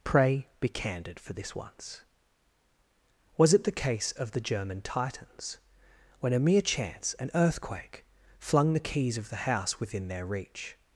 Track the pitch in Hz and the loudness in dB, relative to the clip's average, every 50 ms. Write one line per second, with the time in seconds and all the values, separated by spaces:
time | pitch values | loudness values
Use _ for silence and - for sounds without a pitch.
0 | _ - - 143 131 131 135 139 131 _ _ _ - 127 - - - 110 92 87 | _ 4 4 4 6 4 2 0 -4 _ _ _ -4 -2 -2 -4 -6 -6 -6 -6
1 | 85 90 87 - - - 95 92 98 - - 98 - - _ - - - - - | -8 -10 -12 -12 -12 -10 -10 -8 -10 -8 -10 -10 -12 -12 _ -16 -16 -16 -16 -16
2 | - _ _ _ _ _ _ _ _ _ _ _ _ _ _ _ _ _ _ _ | -18 _ _ _ _ _ _ _ _ _ _ _ _ _ _ _ _ _ _ _
3 | _ _ _ _ _ _ _ - 160 151 175 202 - 214 - - - 139 117 110 | _ _ _ _ _ _ _ 6 6 8 8 6 4 2 -4 -2 0 0 0 0
4 | - - - - 131 113 - 123 113 - 117 101 98 95 95 98 - - - 127 | -2 -6 -4 -6 -6 -4 -4 -4 -2 0 -2 -2 -2 -4 -6 -6 -8 -4 -2 -2
5 | 123 135 - - - - - - - - - - _ _ _ _ _ - - _ | -2 -2 -4 -10 -18 -18 -18 -12 -12 -12 -12 -14 _ _ _ _ _ -20 -20 _
6 | - _ _ _ - 127 123 123 139 165 185 202 196 - - - 117 82 - - | -20 _ _ _ 0 2 2 4 6 6 6 6 4 2 -2 -2 -4 -6 -8 -8
7 | - - - - 123 139 - 170 170 170 156 - - - - - - - - - | -8 -8 -6 -6 -8 -2 2 4 4 4 4 0 -8 -8 -10 -10 -12 -16 -20 -20
8 | _ _ _ _ _ - - - - - - 147 147 160 160 156 156 - - 147 | _ _ _ _ _ -20 -20 -16 -2 4 4 6 6 6 2 2 -2 -2 -2 0
9 | 131 123 113 113 107 - 117 104 - 131 123 101 92 - - - 113 - - 101 | 0 0 -2 -4 -6 -8 -10 -6 -2 -2 -2 0 -2 -4 -4 -4 -6 -6 -4 -6
10 | 95 92 92 90 90 92 101 98 - _ _ - - - - _ _ _ _ | -4 -4 -6 -6 -4 -4 -4 -6 -6 _ _ -14 -14 -14 -16 _ _ _ _